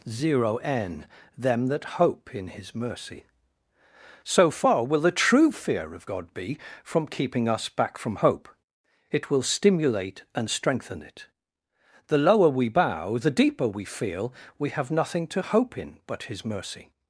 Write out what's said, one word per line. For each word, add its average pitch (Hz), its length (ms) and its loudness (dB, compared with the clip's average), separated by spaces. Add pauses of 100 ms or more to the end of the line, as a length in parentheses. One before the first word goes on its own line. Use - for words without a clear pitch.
Zero 120 480 0
n 104 500 -4 (300)
them 120 300 0
that 147 340 -6
hope - 320 0
in 95 140 -8
His 98 260 -14
mercy/ 113 520 -10 (1000)
So 175 260 6
far 147 340 2
will 147 180 2
the 175 100 4
true 294 400 4
fear 82 420 -4
of 85 140 -14
God 92 280 -8
be 95 240 -6 (280)
from 160 200 -2
keeping 123 440 -2
us 110 180 -2
back - 300 -2
from - 260 -4
hope, - 260 2 (640)
it - 200 -4
will 139 100 2
stimulate 131 840 2 (100)
and 117 160 -2
strengthen 107 520 -2
it - 260 -20 (800)
The 151 100 2
lower 175 320 6
we 127 180 2
bow, 110 500 0
the 135 140 0
deeper 240 380 2
we 98 160 -8
feel 107 480 -6 (240)
we 147 140 -4
have 139 200 -4
nothing 160 360 -2
to 190 140 -4
hope 226 360 0
in 73 280 -12
but - 180 -10
His 101 200 -12
mercy. 101 480 -8 (180)